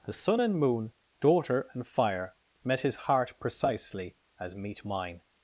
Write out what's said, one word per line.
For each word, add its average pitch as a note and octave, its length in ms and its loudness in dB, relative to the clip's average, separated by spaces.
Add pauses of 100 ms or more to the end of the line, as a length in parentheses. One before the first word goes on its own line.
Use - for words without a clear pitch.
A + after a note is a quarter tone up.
The - 80 -4
sun A3+ 280 2
and A3 160 2
moon, A#2+ 360 2 (280)
daughter C#3+ 540 2
and B2 120 -6
fire, F#2+ 500 0 (280)
met C3 180 0
his C3+ 140 0
heart C3 440 0
precisely G2+ 760 -4 (240)
as F2+ 160 -8
meet G2+ 300 -10
mine. F2+ 360 -6 (220)